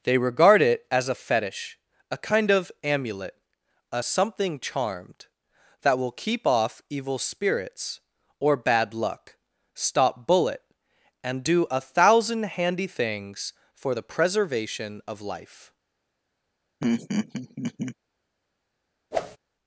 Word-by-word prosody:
They 125 - +4
regard 130 - +7
it 475 0 +3
as - - +1
a - - 0
fetish 460 -1 -2 0.3
a - - -5
kind 215 -1 +2
of 190 -2 +3
amulet 130 -10 -2 0.6
a 120 0 -2
something 190 - 0
charmed, 95 -6 -6 0.6
that - - +4
will 130 -1 -3
keep 225 - -4
off 110 +1 +2
evil 135 -2 -5
spirits, - - -3 0.4
or 145 0 +3
bad 115 -2 +2
luck, 115 -1 -6 0.4
stop 120 -2 +1
bullet, 180 0 +3 0.6
and 130 +1 -5
do 170 +2 +3
a 130 0 0
thousand 220 - +5
handy 180 -1 -2
things 105 - -5 0.2
for - - -3
the - - -3
preservation 160 - -1
of 110 -1 -10
life. 100 - -12
145 Hz, 105 wpm, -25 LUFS, 115-195 Hz, 0.6 s, regard